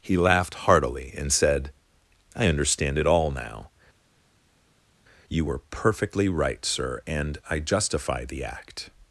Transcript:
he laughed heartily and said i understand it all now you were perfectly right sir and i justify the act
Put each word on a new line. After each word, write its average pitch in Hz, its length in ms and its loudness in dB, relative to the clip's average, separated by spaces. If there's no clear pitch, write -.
he 92 160 0
laughed 90 380 4
heartily 67 500 4
and 73 160 -4
said 71 400 2
i 110 120 2
understand 73 500 0
it 76 80 0
all 80 240 4
now 58 400 -10
you 80 160 0
were 71 160 -2
perfectly - 720 0
right 73 340 -2
sir - 420 -4
and 73 300 -4
i 80 80 -2
justify 73 680 -2
the 65 180 -8
act - 460 -12